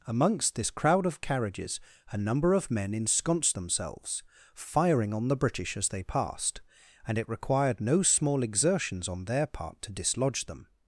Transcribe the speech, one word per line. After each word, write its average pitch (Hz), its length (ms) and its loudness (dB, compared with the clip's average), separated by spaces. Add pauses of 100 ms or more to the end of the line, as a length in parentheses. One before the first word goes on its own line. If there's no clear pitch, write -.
Amongst 143 480 2
this - 160 -2
crowd 180 340 2
of 170 160 -2
carriages - 580 -2 (320)
a 104 60 -4
number 135 360 2
of 190 180 0
men 101 220 -2
ensconced 113 640 0
themselves, 87 680 -6 (320)
firing 143 580 2
on 110 140 -2
the 139 100 2
British - 400 -2
as 101 120 -2
they 98 160 -6
passed, - 560 -4 (440)
and 113 140 0
it 110 100 -4
required 135 520 0
no 143 220 4
small 143 400 2
exertions 110 680 0
on 90 160 -6
their 131 220 0
part - 360 -10
to - 80 -12
dislodge 113 560 -2
them. - 220 -14 (180)